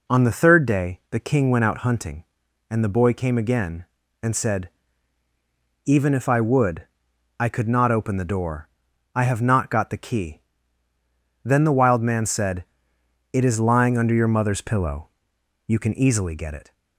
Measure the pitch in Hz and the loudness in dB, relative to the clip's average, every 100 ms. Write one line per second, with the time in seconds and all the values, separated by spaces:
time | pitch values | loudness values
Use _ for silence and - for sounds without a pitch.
0 | _ 127 120 - 170 170 127 98 90 90 | _ 2 2 4 6 6 4 -2 -2 -8
1 | _ 117 - 147 131 123 113 - 120 117 | _ -8 -2 0 2 4 2 0 -2 -2
2 | - 78 _ _ _ _ _ 113 110 107 | -6 -12 _ _ _ _ _ -2 0 2
3 | 123 117 127 120 107 123 87 85 - _ | 2 2 -2 -2 0 -2 -4 -8 -14 _
4 | _ _ 117 110 117 101 90 _ _ _ | _ _ -6 -4 -2 -4 -6 _ _ _
5 | _ _ _ _ _ _ _ _ - 143 | _ _ _ _ _ _ _ _ 0 2
6 | 143 135 131 120 113 131 101 82 - _ | 2 0 0 0 2 2 0 -4 -16 _
7 | _ _ _ _ 117 - 110 123 120 113 | _ _ _ _ -4 -4 -2 0 0 0
8 | 104 95 90 98 87 76 - _ _ _ | -2 -6 -4 -4 -4 -8 -14 _ _ _
9 | _ 127 127 113 123 131 - 113 101 107 | _ -2 -2 0 2 0 2 -2 -2 -8
10 | - 117 82 - _ _ _ _ _ _ | -6 -6 -6 -12 _ _ _ _ _ _
11 | _ _ _ _ 113 139 156 131 127 123 | _ _ _ _ 0 2 4 4 4 2
12 | 117 117 110 - 98 90 - _ _ _ | 0 -2 -2 -2 -4 -4 -10 _ _ _
13 | _ _ _ 127 127 110 113 120 123 120 | _ _ _ 0 0 2 2 4 2 2
14 | 117 117 113 110 107 98 - 107 82 71 | 2 2 2 2 0 -4 -4 -2 -2 -6
15 | - _ _ _ _ _ - 110 113 117 | -12 _ _ _ _ _ -4 -2 -2 0
16 | 131 110 90 80 80 73 - _ _ | 0 0 -4 -6 -10 -10 -16 _ _